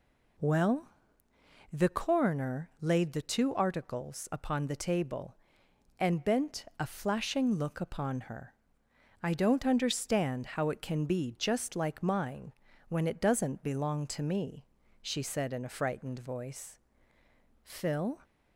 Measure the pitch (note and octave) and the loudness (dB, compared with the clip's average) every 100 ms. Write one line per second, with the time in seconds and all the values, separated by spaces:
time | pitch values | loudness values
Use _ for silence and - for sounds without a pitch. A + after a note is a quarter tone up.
0 | _ _ _ _ D3 D#3 F#3 C4+ - _ | _ _ _ _ 2 4 4 2 -4 _
1 | _ _ _ _ _ - - D3 F3 - | _ _ _ _ _ -20 -12 2 2 2
2 | - E4+ A#3 D3 C3 B2+ E3+ _ D#3 E3+ | 4 4 6 2 0 -2 -6 _ 2 4
3 | E3+ D3 - - C4 - F#3+ E3+ - B2 | 4 0 -2 2 2 2 0 0 -4 -6
4 | C#3+ C#3 - D3 - D3 C#3+ C#3+ - F3 | -6 -10 -8 -8 -2 -2 0 -2 0 0
5 | D3+ C3 - - _ _ _ _ _ _ | 0 -4 -8 -16 _ _ _ _ _ _
6 | F3+ E3+ E3+ A#3+ D4 - - - D3+ - | 2 2 4 2 2 -6 -14 -6 -6 -2
7 | G3+ G#3+ - C#4 B3+ F#3 D3 - F3 - | 0 0 0 2 2 2 0 -2 -6 -2
8 | C#3 C3 - A#2+ - _ _ _ _ _ | -2 -2 -6 -12 -12 _ _ _ _ _
9 | _ _ E3+ E3 G3 C4+ C4 B3+ B3 - | _ _ -2 2 4 4 4 4 2 -2
10 | - A3 D3 B2+ B2 - D3+ - - D#3 | 2 2 2 0 -4 0 0 -2 -2 -2
11 | D3 F3+ B2+ A#2 - A#3+ - F3+ D#3 - | 2 0 0 -2 -2 0 -2 -2 -4 0
12 | F3 G3 C3+ C#3+ B2+ - _ - - E3 | 0 0 -2 -8 -14 -18 _ -20 -4 0
13 | D#3+ - G3 A#3+ C#3+ - C#3+ C3+ D3 D3 | 0 2 2 2 0 -2 -4 -2 0 -2
14 | D3 - D3 G3 F3+ D3+ _ _ _ _ | -4 -4 -2 -2 -4 -8 _ _ _ _
15 | - - C3+ D3+ C3+ B2+ B2 - C3+ B2+ | -6 -6 -4 -2 -2 -4 -6 -2 -2 -2
16 | C3+ B2 A#2+ B2+ B2 C3+ - - _ _ | -6 -8 -6 -6 -8 -12 -16 -18 _ _
17 | _ _ _ _ _ _ - - E3+ D3 | _ _ _ _ _ _ -18 -4 -2 0
18 | G3 D4 - _ _ | -2 -6 -14 _ _